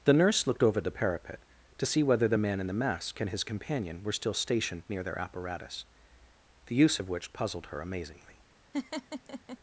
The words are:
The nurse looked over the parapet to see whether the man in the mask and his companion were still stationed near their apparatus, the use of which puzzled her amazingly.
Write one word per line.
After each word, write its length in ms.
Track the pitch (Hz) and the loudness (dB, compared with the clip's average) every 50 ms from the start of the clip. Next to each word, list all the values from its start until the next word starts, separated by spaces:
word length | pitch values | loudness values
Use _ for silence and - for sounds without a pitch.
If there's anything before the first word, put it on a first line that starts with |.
| _ | _
The 100 | - 139 | 8 8
nurse 340 | 151 175 202 220 - - | 8 6 6 4 4 2
looked 160 | 135 120 - 127 | 0 2 4 4
over 180 | 110 101 107 | 4 4 2
the 80 | 80 90 | -2 -2
parapet 520 | - - 117 98 87 82 - - - - _ _ - - _ _ - | -2 0 0 0 0 -2 -6 -12 -14 -14 _ _ -20 -20 _ _ -8
to 80 | - 135 | -6 -4
see 160 | - - 156 | 0 2 2
whether 260 | 151 135 123 110 117 | 4 6 6 6 6
the 100 | 107 113 | 4 4
man 220 | 107 107 101 101 95 | 2 2 2 0 -2
in 100 | 95 92 | -2 -2
the 60 | 95 | -2
mask 460 | 110 131 135 - 95 - - - - | 0 0 0 -2 -4 -6 -10 -6 -4
and 80 | 113 98 | -4 -4
his 160 | 101 98 - | -2 -4 -4
companion 580 | - 107 101 - - 156 127 101 82 80 87 | -4 -6 -8 -4 -4 -4 -4 -2 -4 -8 -6
were 120 | 101 107 104 | -6 -6 -6
still 180 | - - 113 | -2 -4 -2
stationed 520 | 98 - - - 123 113 - - 90 85 - - | -2 -2 -2 0 0 0 0 -2 -6 -8 -8 -6
near 140 | 104 92 | -6 -6
their 160 | 92 90 - - | -4 -6 -6 -6
apparatus, 680 | 90 90 - 90 90 90 87 85 - - - - - _ _ _ - _ - - - - _ _ _ _ _ _ - - | -8 -8 -8 -10 -8 -8 -8 -10 -10 -12 -14 -14 -16 _ _ _ -20 _ -20 -20 -20 -20 _ _ _ _ _ _ -10 -4
the 80 | 117 | 4
use 240 | 127 151 156 - - | 4 6 6 4 0
of 100 | 98 95 | -4 -4
which 240 | 90 87 - - - | -4 -6 -6 -10 -6
puzzled 320 | - 117 104 - 87 82 | -4 -4 -4 -4 -8 -10
her 160 | - - 73 | -8 -10 -8
amazingly. 560 | 80 90 95 90 82 76 76 - - - - - _ _ _ _ _ _ - 294 247 - 320 294 - _ 320 269 _ - 269 - _ - 254 - | -6 -6 -6 -6 -6 -8 -12 -20 -20 -20 -20 -20 _ _ _ _ _ _ -8 -8 -8 -6 -10 -12 -10 _ -16 -16 _ -16 -16 -16 _ -16 -18 -16